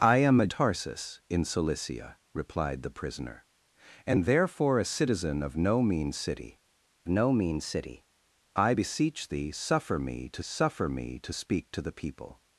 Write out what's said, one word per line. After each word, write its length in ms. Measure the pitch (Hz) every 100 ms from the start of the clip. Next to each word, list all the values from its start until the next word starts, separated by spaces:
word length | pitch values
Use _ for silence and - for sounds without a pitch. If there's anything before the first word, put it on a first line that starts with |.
"I 140 | 113 127
am 240 | 143 127
a 60 | 101
Tarsus, 760 | - 131 90 - 57 - - _
in 160 | 87 80
Cilicia," 720 | 90 80 73 - 60 62 - _
replied 480 | 76 73 87 73 65
the 80 | 65
prisoner," 560 | - 71 67 62 57 _ _ _ _ - - -
and 200 | 95 87
therefore 520 | 147 185 - 143 127
a 60 |
citizen 580 | 98 - 143 98 82 73
of 140 | 71 76
no 240 | 90 120
mean 320 | 117 82 73
city 480 | - - 73 57 - _ _ _ _ 85
no 220 | 92 123
mean 300 | 123 87 78
city. 440 | - 87 67 62 _ _ _ _ _
I 180 | - 107
beseech 580 | 127 95 - 156 - -
thee 220 | 73 76
suffer 480 | - - 160 - 82
me 320 | 65 62 64
to 140 | -
suffer 480 | - - 156 - 80
me 320 | 65 62 65
to 140 | -
speak 360 | 82 - 90 -
to 80 | -
the 100 | 78
people." 480 | - 73 65 - - _